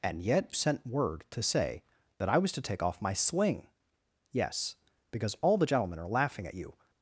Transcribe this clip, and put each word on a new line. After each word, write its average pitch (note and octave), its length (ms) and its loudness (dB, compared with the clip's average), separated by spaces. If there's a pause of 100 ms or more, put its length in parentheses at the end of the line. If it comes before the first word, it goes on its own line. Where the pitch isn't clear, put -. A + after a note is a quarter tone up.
"And E2+ 180 -2
yet B2 300 2
sent - 340 0
word A#2 460 -2
to A#2+ 120 -4
say D#2+ 400 0 (340)
that F#2+ 120 0
I B2 80 4
was F#3+ 160 2
to C3+ 80 -6
take G2+ 200 -4
off F2+ 200 0
my F#2+ 120 -2
sling!" E3+ 540 0 (640)
"Yes; - 440 -2 (360)
because A2 300 -2
all G3+ 160 4
the D#3+ 80 6
gentlemen F#2+ 340 0
are E2+ 80 -6
laughing A2+ 400 0
at - 80 -10
you." F2 220 -10 (260)